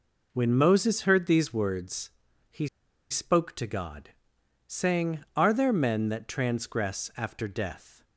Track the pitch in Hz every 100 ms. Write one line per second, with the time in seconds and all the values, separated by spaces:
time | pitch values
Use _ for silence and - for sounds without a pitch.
0 | _ _ _ 123 120 123 156 196 226 -
1 | 202 190 175 160 151 113 101 92 92 -
2 | - _ _ _ _ - 151 _ _ _
3 | _ - - 175 165 - 110 104 85 73
4 | - _ _ _ _ _ _ - 185 175
5 | 165 156 - - 185 220 269 202 127 110
6 | 107 110 104 - 123 117 - 117 98 98
7 | - - 110 - 110 104 95 - - -
8 | _